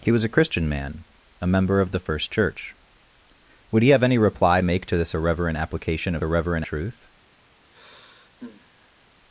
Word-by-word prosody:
He 115 - +1
was 115 -1 +3
a 115 - -1
Christian 115 - +1
man, 75 +1 -7 0.4
a - - -2
member 95 +1 +2
of 95 -2 0
the 95 - -2
First 80 -4 -4
Church - - -2 1.0
would 110 +1 +3
he 130 - +6
have 135 -3 +6
any 125 0 +4
reply 95 -4 +3
make 90 +1 0
to 90 -1 -2
this 85 - -1
irreverent 85 0 -1
application 80 +3 -4
of 80 - -5
irreverent 85 0 -1
truth? 75 0 -9
90 Hz, 155 wpm, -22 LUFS, 80-100 Hz, 1.0 s, he